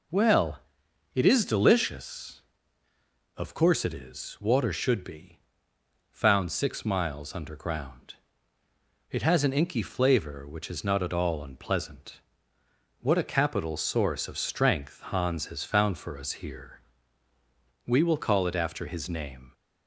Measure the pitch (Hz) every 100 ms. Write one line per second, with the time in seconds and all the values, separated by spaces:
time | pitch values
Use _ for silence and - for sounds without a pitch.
0 | _ 185 226 143 82 - _ _ _ _
1 | _ 131 147 254 180 104 113 226 - -
2 | - - - - _ _ _ _ _ _
3 | _ _ _ - - - 170 170 - 67
4 | 64 67 - - 101 131 120 82 - 110
5 | 80 78 90 - _ _ _ _ _ _
6 | _ - 110 101 87 - 139 - 110 95
7 | 85 73 73 87 78 76 85 78 69 62
8 | - - _ _ _ _ _ _ _ _
9 | _ 120 110 170 139 135 180 120 95 -
10 | 131 123 73 71 71 78 - 85 98 98
11 | 87 87 87 76 71 65 - 92 - 69
12 | - - _ _ _ _ _ _ _ _
13 | 120 175 - - 143 104 80 78 - 120
14 | 98 73 - 73 - - 131 82 69 -
15 | - 95 87 85 - 82 - 104 104 90
16 | - 69 69 - 78 64 - - _ _
17 | _ _ _ _ _ _ _ _ - 127
18 | 170 156 - 101 90 85 82 - 78 85
19 | 76 82 73 65 64 _ _ _